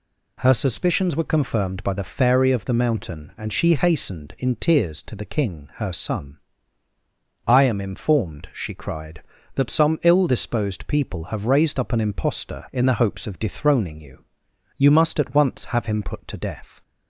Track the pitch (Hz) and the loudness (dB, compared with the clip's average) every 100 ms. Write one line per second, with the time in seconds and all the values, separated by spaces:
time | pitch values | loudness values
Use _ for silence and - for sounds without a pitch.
0 | _ _ _ - 127 131 135 - 180 - | _ _ _ 0 2 2 0 0 0 0
1 | 185 147 156 156 139 110 95 95 - 95 | 0 -2 0 0 0 0 -2 -2 -4 -4
2 | 95 - 123 127 131 123 - 117 120 113 | -6 0 2 4 2 0 0 0 0 -2
3 | - 80 73 - 107 - 170 165 180 165 | -4 -10 -10 -8 -4 0 2 4 2 2
4 | - 87 73 - 127 120 - 160 90 78 | -2 -6 -10 -4 -2 0 2 2 2 -6
5 | - 98 104 - 123 80 71 - 104 85 | -8 -10 -4 -2 -2 -4 -14 -6 -4 -2
6 | - 104 71 73 _ _ _ _ _ _ | -2 -4 -6 -18 _ _ _ _ _ _
7 | _ _ _ _ - 127 135 101 98 95 | _ _ _ _ 4 4 4 0 -4 -4
8 | - 151 87 73 - - - 95 - 80 | 2 2 2 -8 -12 -10 -10 -6 -6 -6
9 | 78 80 - _ _ - 131 - 156 160 | -8 -14 -18 _ _ -4 -2 2 2 4
10 | 175 180 180 127 - 113 101 - - 147 | 4 4 2 0 0 -2 -2 -4 -2 -2
11 | 139 85 80 107 107 139 156 - 120 113 | 0 -6 -4 -4 2 2 2 0 0 0
12 | 107 - 156 - - 69 - 123 127 117 | 0 0 -2 -2 -6 -10 -6 -2 0 2
13 | 110 - - 92 110 - 147 139 90 78 | 0 0 -6 -4 -6 0 2 2 0 -6
14 | 73 65 _ _ _ _ _ _ 143 151 | -14 -18 _ _ _ _ _ _ 6 6
15 | 165 - 139 147 139 - - 120 - 107 | 4 0 0 2 2 -2 -2 -2 0 -2
16 | - 90 - 87 101 82 - - _ _ | -2 -4 -8 -6 -6 -8 -16 -20 _ _